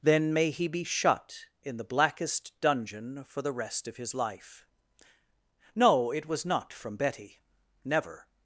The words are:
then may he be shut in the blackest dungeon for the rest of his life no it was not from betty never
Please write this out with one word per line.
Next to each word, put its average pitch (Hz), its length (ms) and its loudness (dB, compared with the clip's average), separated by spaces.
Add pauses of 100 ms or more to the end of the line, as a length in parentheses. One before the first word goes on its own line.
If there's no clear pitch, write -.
then 156 320 4
may 160 160 4
he 170 180 -2
be 170 160 -4
shut - 600 0 (160)
in 127 160 -8
the 113 60 -8
blackest 151 760 0
dungeon 123 640 0
for 135 200 -8
the 143 80 -2
rest 117 360 -6
of 113 100 -10
his 120 180 -8
life 113 500 -6 (1080)
no 151 360 6
it 151 140 -4
was 156 180 -4
not 170 300 -2
from 104 240 -10
betty 107 400 -6 (480)
never 156 420 -2 (180)